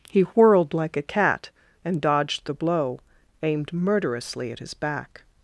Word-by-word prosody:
He 195 -2 +4
whirled 195 -5 +6
like 160 -2 -3
a 145 - -2
cat 195 +6 +1 0.3
and 170 -1 -2
dodged 145 -1 0
the 150 - -5
blow 155 -4 -2 0.4
aimed 150 0 -2
murderously 170 - -2
at 115 - -11
his - - -11
back. 150 -2 -7
155 Hz, 155 wpm, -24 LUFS, 145-180 Hz, 0.4 s, whirled